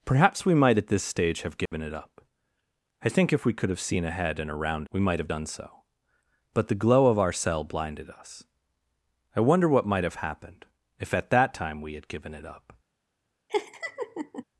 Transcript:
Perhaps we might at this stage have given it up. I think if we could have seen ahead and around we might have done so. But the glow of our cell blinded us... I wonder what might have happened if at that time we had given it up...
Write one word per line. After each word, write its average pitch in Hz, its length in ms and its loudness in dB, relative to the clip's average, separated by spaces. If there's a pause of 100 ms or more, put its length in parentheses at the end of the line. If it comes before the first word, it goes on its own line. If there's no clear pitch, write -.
Perhaps 151 420 2
we 180 100 6
might 131 220 6
at 101 100 0
this 98 160 0
stage 85 380 -2
have 82 180 -8
given 80 220 -6
it 78 120 -8
up. - 320 -14 (760)
I - 80 0
think 180 220 2
if 147 140 -2
we 117 80 4
could 107 160 -2
have 90 100 -2
seen 92 240 -2
ahead 82 360 -4
and 76 100 -6
around 76 440 -6
we 95 80 -2
might 90 180 2
have 76 100 -6
done 78 200 -6
so. - 380 -16 (720)
But 110 140 0
the 117 60 0
glow 120 340 6
of 110 100 4
our 90 140 2
cell 82 320 -2
blinded 78 460 -6
us... - 340 -20 (920)
I 110 40 2
wonder 165 280 4
what 127 180 4
might 98 160 0
have 87 140 -2
happened - 500 -10 (320)
if - 160 -4
at 90 160 -2
that 127 240 4
time 78 280 -8
we 78 120 -10
had 76 140 -14
given 78 260 -12
it 76 120 -16
up... - 280 -20 (1900)